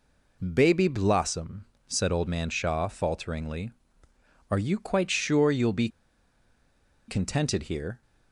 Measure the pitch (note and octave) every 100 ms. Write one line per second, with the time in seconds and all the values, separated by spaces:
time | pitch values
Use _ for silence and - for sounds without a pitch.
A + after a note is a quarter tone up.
0 | _ _ _ _ F#2 E2+ D#3 E3+ F#3 B2
1 | G2 G2+ - F2 E2 G2+ - _ _ -
2 | F#2 F2 F2 E2+ E2 - F2 D#2+ F#2+ -
3 | E2+ E2 - D#2+ D#2 D#2+ G#2+ _ _ _
4 | - _ _ _ _ G2+ A2+ G#3 - G3
5 | F#3 - - D3 D3 C#3 A#2 G2 A#2 _
6 | _ _ _ _ _ _ _ _ _ _
7 | - - F2+ D3 D3+ F2 - D#2 D2+ A#2+
8 | _ _ _